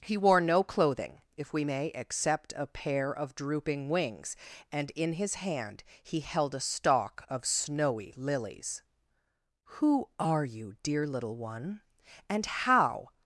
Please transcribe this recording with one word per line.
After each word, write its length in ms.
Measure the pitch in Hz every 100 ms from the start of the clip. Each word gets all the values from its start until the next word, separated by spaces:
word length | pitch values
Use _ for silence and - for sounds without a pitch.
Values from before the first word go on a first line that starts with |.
He 160 | - 208
wore 240 | 196 185
no 220 | 165 175
clothing, 580 | 196 - 156 123 95 - _ -
if 160 | 143
we 100 | 156
may 280 | 147 135 156
except 600 | 127 117 - 160 151 - -
a 100 | 143
pair 480 | - 151 139 135
of 200 | 143 143
drooping 540 | - 143 151 151 143 139
wings, 460 | 175 139 101 - - - - -
and 200 | 147 143
in 220 | 151 160
his 220 | 165 202
hand 480 | - 185 147 104 - - -
he 200 | - 165
held 340 | 139 170 143
a 40 | 135
stalk 640 | - - 156 131 98 - -
of 160 | 131
snowy 640 | - - - 147 147 113 101 127
lilies. 640 | 135 139 104 - - - _ _ _ _ _ _ _ _ _
"Who 340 | - 302 285 - -
are 260 | 160 156
you, 280 | 139 110 107 101
dear 240 | 151 147
little 320 | 147 131 117 117
one, 460 | 113 113 156 208 _ _ - - -
and 200 | 208 214
how 640 | - 247 254 135 117 - _